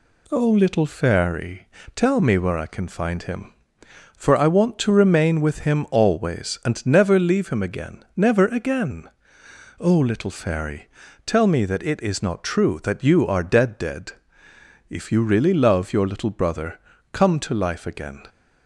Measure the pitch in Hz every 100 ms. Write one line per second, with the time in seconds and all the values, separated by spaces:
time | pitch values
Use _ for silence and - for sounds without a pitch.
0 | _ _ _ 277 240 214 190 - 156 -
1 | 135 98 87 82 85 92 _ - - -
2 | 247 269 139 92 90 82 78 - 87 -
3 | 85 87 - 90 95 _ _ _ - -
4 | - _ - 131 151 185 220 - - 202
5 | 196 165 160 160 151 - 151 147 143 113
6 | 107 85 85 87 - - - 113 127 156
7 | 196 190 175 190 190 117 92 - 82 -
8 | _ - 214 202 202 240 262 262 175 85
9 | - _ _ _ - - - _ 170 175
10 | 127 113 98 - - 78 76 73 - _
11 | - _ - 220 214 147 95 95 - 151
12 | 107 95 95 87 - - 190 80 - 101
13 | 131 175 110 95 87 117 123 101 82 71
14 | - - _ _ - - - _ _ 87
15 | - 113 113 104 160 180 120 92 92 110
16 | 98 98 110 95 87 78 80 - _ _
17 | _ - 190 156 - 113 90 85 90 76
18 | 73 69 - _ _ _